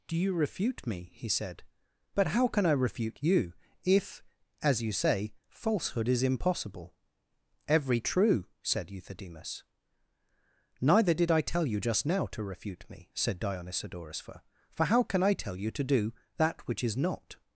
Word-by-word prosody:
Do 165 Hz, -, -2 dB
you 190 Hz, +2 st, +1 dB
refute 180 Hz, -, -1 dB
me? 90 Hz, -5 st, -5 dB
he 115 Hz, -, -8 dB
said. 95 Hz, -, -1 dB, 0.5 s
But 200 Hz, -1 st, +4 dB
how 250 Hz, +3 st, +3 dB
can 205 Hz, -4 st, +1 dB
I 165 Hz, -, +5 dB
refute 125 Hz, -5 st, -1 dB
you, 150 Hz, -, +3 dB, 0.3 s
if. 190 Hz, +1 st, +2 dB, 0.4 s
as 140 Hz, -6 st, +3 dB
you 110 Hz, -1 st, -2 dB
say, 105 Hz, +2 st, +1 dB, 0.2 s
falsehood 185 Hz, -, -2 dB
is 125 Hz, 0 st, +3 dB
impossible? 130 Hz, -, -1 dB, 0.7 s
Every 140 Hz, -6 st, +3 dB
true, 180 Hz, -, +3 dB
said -, -, 0 dB
Euthydemus. 95 Hz, -4 st, -10 dB, 1.2 s
Neither 170 Hz, -, +6 dB
did 170 Hz, +1 st, +2 dB
I 160 Hz, -1 st, +5 dB
tell 170 Hz, +1 st, 0 dB
you 105 Hz, -7 st, -1 dB
just 115 Hz, +2 st, +1 dB
now 185 Hz, +6 st, +1 dB
to 110 Hz, -, -7 dB
refute 95 Hz, -1 st, -9 dB
me, -, -, -17 dB
said 90 Hz, -, 0 dB
Dionysodorus; 90 Hz, -4 st, -4 dB
for 160 Hz, -, -5 dB
how 240 Hz, +8 st, +5 dB
can 190 Hz, -5 st, 0 dB
I 200 Hz, +2 st, +5 dB
tell 100 Hz, -, -6 dB
you 100 Hz, +4 st, -3 dB
to 140 Hz, -, -2 dB
do 125 Hz, -5 st, +1 dB, 0.2 s
that 160 Hz, +1 st, 0 dB
which 120 Hz, -, -3 dB
is 115 Hz, -1 st, 0 dB
not? 175 Hz, +7 st, -3 dB
130 Hz, 160 wpm, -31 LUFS, -, 1.2 s, Neither